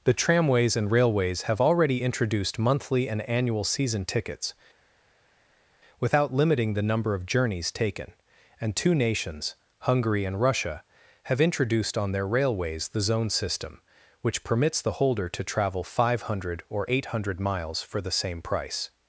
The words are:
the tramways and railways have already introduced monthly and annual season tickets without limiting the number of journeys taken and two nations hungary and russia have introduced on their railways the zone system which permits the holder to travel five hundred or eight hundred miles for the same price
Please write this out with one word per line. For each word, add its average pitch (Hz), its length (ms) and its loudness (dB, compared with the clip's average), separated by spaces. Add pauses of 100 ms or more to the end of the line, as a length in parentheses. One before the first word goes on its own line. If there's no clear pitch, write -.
the 123 120 4
tramways 135 600 4
and 107 140 0
railways 104 540 4
have 110 180 0
already 143 400 4
introduced 113 560 0
monthly 127 500 2
and 107 220 -2
annual 120 340 0
season 110 400 -2
tickets - 520 -4 (1400)
without 147 340 2
limiting 131 400 2
the 101 100 0
number 110 320 0
of 90 100 -6
journeys 104 440 0
taken - 440 -4 (480)
and 110 160 -4
two 175 180 2
nations 104 600 -2 (220)
hungary 113 440 2
and 95 160 -2
russia 107 460 -2 (380)
have 131 180 0
introduced 113 560 2
on 101 160 0
their 98 140 0
railways 98 600 -2
the 110 140 -4
zone 113 280 0
system 80 520 -6 (400)
which - 240 -2
permits 127 360 0
the - 180 -4
holder 117 280 2
to - 160 -6
travel 92 400 -2
five 120 400 0
hundred 90 460 -6
or 101 180 -4
eight 131 180 0
hundred 98 340 -4
miles 90 420 -2
for - 180 -6
the 90 120 -6
same 87 280 -4
price - 520 -6 (160)